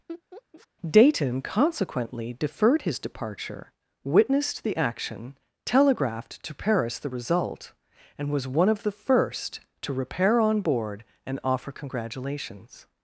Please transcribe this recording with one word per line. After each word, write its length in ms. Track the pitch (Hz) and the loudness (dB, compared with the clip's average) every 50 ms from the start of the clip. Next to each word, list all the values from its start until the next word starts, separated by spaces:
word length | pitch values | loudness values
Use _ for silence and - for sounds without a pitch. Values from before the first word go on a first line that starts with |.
| _ - 339 349 _ _ 359 381 _ _ - - - _ _ _ - | _ -14 -14 -14 _ _ -20 -20 _ _ -20 -20 -20 _ _ _ -10
Dayton 540 | 160 151 196 240 294 294 - 151 127 120 135 | 4 8 8 8 8 6 2 -2 -2 -2 -4
consequently 920 | 131 - - 202 262 339 320 - - - - 127 117 - - 117 113 120 120 | -4 -2 0 2 2 2 2 -2 -4 -2 -2 -4 -4 -4 -6 -8 -8 -8 -6
deferred 480 | - 151 143 - - 214 233 285 311 | -4 -6 -6 0 2 4 4 4 4
his 160 | - 180 131 - | 0 -2 -4 -2
departure, 760 | - - _ - 120 107 104 - - - - - - - _ _ _ _ _ _ _ | -6 -8 _ -6 -8 -8 -6 -8 -10 -10 -10 -12 -12 -18 _ _ _ _ _ _ _
witnessed 580 | 139 143 190 220 - 269 285 285 - - - | 4 4 4 4 4 2 0 0 -2 -8 -4
the 140 | _ 220 190 | _ -4 0
action, 640 | - 147 120 117 - - - 110 - 117 127 135 _ _ _ _ _ _ | 0 -2 -2 -2 -6 -8 -8 -8 -10 -10 -12 -14 _ _ _ _ _ _
telegraphed 800 | - - 262 285 285 254 - 143 117 110 113 - _ - - | 2 4 4 6 6 4 2 0 -2 -2 -6 -8 _ -16 -16
to 120 | - - 147 | -14 -14 -12
Paris 440 | - - 214 220 175 120 117 - - | -4 0 2 2 2 2 -2 -4 -6
the 100 | - | -6
result, 680 | 135 127 123 117 - 165 180 139 101 - - - - _ _ _ _ _ _ - _ _ - | -6 -6 -6 -2 0 0 2 2 -2 -6 -10 -14 -20 _ _ _ _ _ _ -20 _ _ -6
and 120 | - 143 | -4 -2
was 160 | 143 143 123 | -2 -2 -2
one 220 | 131 127 151 180 208 | 0 2 4 4 4
of 140 | 220 196 | 2 2
the 80 | - 214 | -2 -4
first 680 | 196 _ _ - 269 214 131 - - - - - - - _ _ _ _ | -6 _ _ 2 4 4 4 2 -2 -10 -10 -10 -12 -14 _ _ _ _
to 100 | - - | -6 -4
repair 480 | 135 131 127 - - - 180 202 233 240 | -2 -2 -4 -4 -2 0 2 4 4 4
on 200 | 220 214 220 214 | 4 4 2 2
board 440 | 185 165 135 117 110 107 101 101 104 _ _ _ _ | 2 2 0 0 0 -2 -6 -8 -12 _ _ _ _
and 140 | - 135 - - | -6 -6 -2 0
offer 260 | 131 131 123 - 143 | 0 0 0 -2 -10
congratulations. 1160 | 131 - 147 135 - 123 113 117 - 131 127 139 143 143 - - 101 101 104 - - - - _ _ _ | -10 -10 -10 -6 -6 -6 -6 -6 -8 -8 -6 -6 -6 -6 -8 -12 -12 -16 -16 -20 -20 -20 -20 _ _ _